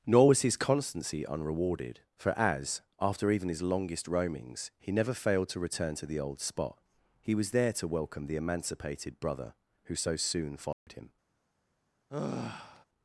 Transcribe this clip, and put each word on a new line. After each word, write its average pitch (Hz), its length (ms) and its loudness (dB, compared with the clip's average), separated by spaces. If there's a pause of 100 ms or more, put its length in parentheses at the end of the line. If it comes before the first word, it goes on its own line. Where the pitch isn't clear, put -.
Nor 120 240 10
was 139 160 8
his 120 140 2
constancy 87 680 0
unrewarded, 78 760 -2 (140)
for - 240 0
as, 73 420 0 (200)
after 101 300 2
even 92 180 2
his 80 120 -2
longest 90 460 -2
roamings, 80 720 -2
he - 120 -6
never 110 220 2
failed 95 360 2
to - 100 -6
return 82 360 -2
to 73 120 -8
the 76 120 -4
old 71 200 -6
spot, - 400 -6 (420)
he 110 140 0
was 104 160 0
there 120 220 2
to - 140 -4
welcome 76 400 -4
the 78 100 -2
emancipated 78 800 -6
brother, 65 360 -6 (280)
who 85 120 -6
so 82 200 -2
soon 78 420 -4
followed - 360 -10
him. - 180 -16 (1900)